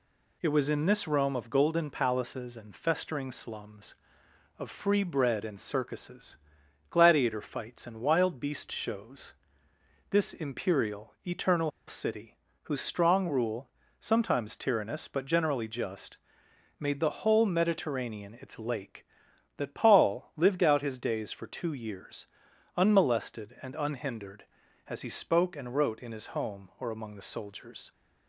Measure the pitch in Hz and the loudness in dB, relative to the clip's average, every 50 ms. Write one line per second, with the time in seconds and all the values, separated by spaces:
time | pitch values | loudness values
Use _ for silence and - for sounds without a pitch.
0 | _ _ _ _ _ _ _ _ - 156 147 151 135 143 151 147 151 180 214 208 | _ _ _ _ _ _ _ _ -2 4 4 4 4 4 0 2 2 2 2 2
1 | - 160 151 143 139 139 139 127 110 117 - 139 143 156 156 165 156 147 - - | 0 0 2 2 2 2 0 -4 -4 2 4 4 4 4 2 0 -2 -2 -2 0
2 | 143 127 127 127 123 - - 131 123 123 117 117 104 107 98 - - 165 156 - | 2 2 2 2 0 -2 -6 -6 -8 -8 -10 -12 -14 -14 -18 -2 0 0 0 0
3 | - - 156 143 135 131 - - - 117 110 107 104 104 107 107 - - - _ | -2 -4 -4 -6 -4 -4 -6 -6 -6 -6 -10 -10 -12 -16 -18 -16 -16 -16 -16 _
4 | _ _ _ _ _ _ _ _ _ _ _ - 147 120 - - - 196 202 202 | _ _ _ _ _ _ _ _ _ _ _ -10 -10 -10 -10 -4 0 2 2 2
5 | 196 175 139 139 127 123 113 104 104 107 104 98 - - - 131 120 - 120 - | 0 0 2 2 2 4 2 0 -4 -6 -6 -6 -6 -2 -2 -2 -2 -4 -8 -10
6 | - - 123 123 - - - _ _ _ _ _ _ _ _ _ _ _ - 170 | -10 -12 -12 -14 -12 -14 -14 _ _ _ _ _ _ _ _ _ _ _ 6 8
7 | 170 170 165 147 127 113 104 107 - - - 123 107 117 123 - - 127 113 110 | 8 8 8 6 4 2 0 -2 -8 -8 -8 -8 -8 -8 -10 -10 -10 -8 -8 -4
8 | 113 143 156 175 185 185 156 123 127 143 147 - - - - - - 127 104 98 | 2 2 4 4 4 2 0 -4 -6 -4 -4 -6 -6 -6 -6 -6 -4 -4 -6 -6
9 | 107 117 135 - - - - _ _ _ _ _ _ _ _ _ _ _ _ _ | -10 -14 -14 -14 -14 -14 -14 _ _ _ _ _ _ _ _ _ _ _ _ _
10 | _ _ - 202 196 - - - 165 143 135 - - 190 170 139 117 107 104 101 | _ _ 2 2 2 2 -4 -6 -6 -6 -6 -2 2 2 4 4 2 0 -2 -6
11 | 110 - _ _ _ 175 175 175 - 190 180 165 165 156 _ _ _ - - - | -12 -18 _ _ _ -8 -6 0 2 2 2 4 2 -2 _ _ _ -6 -6 -2
12 | - 123 110 107 92 - _ _ _ _ _ _ _ - 147 131 - - - - | -2 -2 -4 -4 -12 -16 _ _ _ _ _ _ _ -4 -2 0 0 0 2 4
13 | 170 165 185 196 190 175 147 131 117 110 107 123 135 _ _ _ _ _ _ _ | 4 4 4 4 2 0 0 0 0 0 -2 -6 -10 _ _ _ _ _ _ _
14 | - - 226 233 220 - 160 123 110 107 - - - 139 123 110 104 104 127 156 | -2 0 2 2 4 2 0 0 0 -4 -8 -4 -2 0 0 0 -2 -4 -6 -6
15 | - - - 139 131 135 165 170 165 156 143 123 113 110 110 120 110 92 98 - | -6 -4 -4 -6 -2 2 0 2 2 2 0 -2 -2 -4 -2 -4 -4 -4 -4 -8
16 | - - - _ _ _ _ _ _ _ _ _ _ _ _ _ 147 147 143 139 | -10 -12 -12 _ _ _ _ _ _ _ _ _ _ _ _ _ -4 -4 -2 0
17 | 160 147 - - - 220 220 220 226 208 170 165 170 170 160 - - 156 139 131 | 0 -2 -2 0 2 4 4 4 4 4 4 2 2 2 0 -2 -4 -4 -2 -2
18 | 127 117 110 104 101 101 110 123 135 117 - - 110 117 120 104 95 - _ - | -4 -4 -6 -8 -10 -12 -14 -16 -12 -12 -10 -6 -2 -2 -2 -2 -4 -10 _ -20
19 | _ _ _ _ _ _ _ _ _ _ _ - 143 139 _ - - 226 214 175 | _ _ _ _ _ _ _ _ _ _ _ -8 -8 -8 _ 4 6 8 10 10
20 | 123 101 101 123 - _ _ - 160 202 190 175 185 156 147 139 135 143 131 127 | 8 6 2 -2 -10 _ _ 2 2 2 4 4 4 4 4 4 2 -4 -6 -2
21 | - 123 113 110 110 104 - - 117 107 - - - 165 151 127 117 110 101 92 | -2 -2 -2 -2 -4 -6 -8 -10 -10 -10 -8 -6 -4 -4 -4 -4 -4 -6 -6 -6
22 | - - - - - _ _ _ _ _ _ _ _ _ _ - 185 208 208 202 | -10 -12 -12 -12 -12 _ _ _ _ _ _ _ _ _ _ 2 4 6 6 6
23 | 170 127 120 110 - - - 113 107 107 123 - - 131 135 151 147 147 147 127 | 6 4 2 0 0 -4 -8 -8 -12 -12 -12 -12 -10 -10 -6 -4 -4 -4 -4 -4
24 | - 135 120 110 101 95 98 107 - _ _ _ _ _ _ _ _ - 123 - | -6 -6 -6 -6 -10 -12 -12 -16 -20 _ _ _ _ _ _ _ _ -8 -8 -6
25 | - 120 - - - _ 165 170 180 180 180 156 123 123 123 143 147 123 110 - | -4 -6 -6 -6 -2 _ 2 2 2 2 -4 -10 -10 -4 0 0 0 0 0 -6
26 | 131 117 113 110 - - - 156 131 113 101 98 98 - _ _ 131 117 113 110 | -10 -10 -8 -8 -10 -6 -4 -4 -4 -4 -6 -10 -14 -20 _ _ -6 -6 -6 -6
27 | 110 107 104 101 - - - 120 104 104 98 - - 113 117 - - - _ _ | -8 -10 -10 -10 -10 -8 -8 -8 -8 -8 -12 -14 -16 -14 -14 -14 -14 -14 _ _
28 | _ _ _ _ _ | _ _ _ _ _